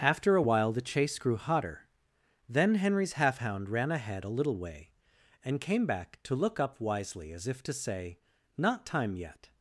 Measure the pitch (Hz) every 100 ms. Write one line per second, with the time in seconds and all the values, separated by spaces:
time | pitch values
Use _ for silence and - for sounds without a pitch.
0 | 139 156 202 190 131 110 110 117 123 143
1 | 147 - 131 113 - 160 87 78 _ _
2 | _ _ _ _ - 123 196 214 202 196
3 | 190 147 143 127 123 98 98 113 135 160
4 | 110 95 101 117 147 101 87 78 80 _
5 | _ _ _ _ 131 139 160 220 202 95
6 | 87 - - 135 208 214 135 - 110 104
7 | 98 92 78 85 104 131 - 139 - 95
8 | 90 85 _ _ _ - 185 247 - 160
9 | 110 90 82 - - _